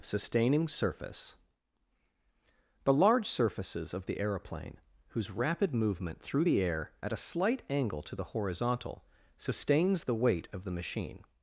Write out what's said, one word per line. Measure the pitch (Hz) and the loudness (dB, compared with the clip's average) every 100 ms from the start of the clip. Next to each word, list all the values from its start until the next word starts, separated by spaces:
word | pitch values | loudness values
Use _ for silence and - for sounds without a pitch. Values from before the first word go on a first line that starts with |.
Sustaining | - 101 - 117 120 147 160 | -2 -4 0 2 4 2 0
Surface | - 101 - - - - - _ _ _ _ _ _ _ _ _ _ _ _ _ _ | 0 -2 -2 -8 -8 -12 -16 _ _ _ _ _ _ _ _ _ _ _ _ _ _
The | - | 2
large | 139 196 240 202 | 6 6 6 2
surfaces | - 113 - - 85 82 | 2 2 2 -6 -4 -4
of | 98 95 | -6 -4
the | - | -2
aeroplane | 104 98 - 80 80 - _ _ _ | -2 -2 -6 -10 -8 -14 _ _ _
whose | 117 95 | -6 -4
rapid | 95 135 170 190 | -2 -2 0 0
movement | 123 110 92 87 - | 2 2 0 -4 -8
through | - 139 | -2 0
the | 170 120 | 4 4
air | 90 80 78 _ | 4 0 -4 _
at | 104 | -6
a | 107 | -6
slight | - 170 196 254 - | -4 0 0 0 -2
angle | 143 117 76 | 0 0 -4
to | - | -6
the | 98 | -8
horizontal | 92 113 101 87 120 123 - - _ _ _ _ | -4 -2 -2 0 0 -2 -4 -12 _ _ _ _
sustains | - - - 143 185 185 | -6 -4 2 4 4 2
the | - | 0
weight | 113 123 87 - | 2 2 2 -2
of | 95 | -8
the | 95 | -4
machine. | 87 87 117 82 - - _ | -4 -4 -6 -6 -8 -20 _